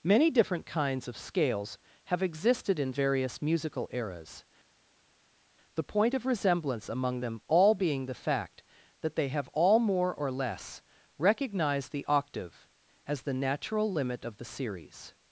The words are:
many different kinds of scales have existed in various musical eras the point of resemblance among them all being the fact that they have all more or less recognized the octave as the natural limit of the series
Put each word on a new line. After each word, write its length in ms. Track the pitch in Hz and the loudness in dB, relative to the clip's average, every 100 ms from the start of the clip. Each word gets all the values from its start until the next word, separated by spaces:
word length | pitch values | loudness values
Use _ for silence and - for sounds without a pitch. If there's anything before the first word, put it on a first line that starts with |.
many 280 | 175 214 320 | 4 4 6
different 340 | 240 - 170 | 4 2 -2
kinds 420 | - 170 139 135 120 | -4 0 0 0 -4
of 80 | |
scales 640 | 113 - 185 143 104 104 - _ _ | -12 -4 0 2 0 -4 -12 _ _
have 180 | - 180 | -4 -2
existed 560 | 185 156 202 254 - 165 | -2 0 0 2 0 0
in 120 | 131 | 0
various 480 | 131 139 135 131 - | 0 2 2 -2 -2
musical 480 | 151 165 156 - 113 | 0 0 -2 -6 -4
eras 540 | 123 107 87 82 - _ _ _ _ _ _ _ _ _ _ _ _ _ - | -4 -4 -8 -12 -18 _ _ _ _ _ _ _ _ _ _ _ _ _ -6
the 100 | - | -2
point 300 | 208 226 254 | 2 2 2
of 100 | 247 | 0
resemblance 640 | 240 196 175 151 117 - | 2 2 2 0 -4 -4
among 300 | 120 127 127 | -2 -2 -2
them 200 | 120 113 - | -4 -6 2
all 300 | 165 202 202 | 6 6 4
being 320 | 180 139 127 | 0 -2 -4
the 80 | 127 | -6
fact 480 | - 131 90 - _ - _ _ | -2 -2 -4 -12 _ -20 _ _
that 120 | 160 | -4
they 140 | 160 139 | -2 -2
have 200 | 143 135 | -2 -4
all 280 | 151 180 226 | 2 4 6
more 340 | 220 185 180 | 4 2 0
or 200 | - 143 | -2 -4
less 500 | 131 127 90 - - _ _ _ - | -2 -4 -4 -12 -16 _ _ _ 2
recognized 720 | 170 226 262 196 151 139 131 | 2 2 -2 0 0 0 -2
the 120 | 143 - | -6 2
octave 640 | 147 - 110 87 - _ _ _ _ - | 0 0 -8 -8 -12 _ _ _ _ -6
as 160 | 147 | -4
the 120 | - | -2
natural 580 | 131 135 139 - 214 214 | -2 -2 -2 -2 -2 0
limit 340 | 180 127 123 123 | 0 -2 -4 -8
of 120 | 104 | -10
the 80 | 131 | -12
series 680 | - 123 92 71 - - _ _ | -6 -4 -4 -10 -18 -20 _ _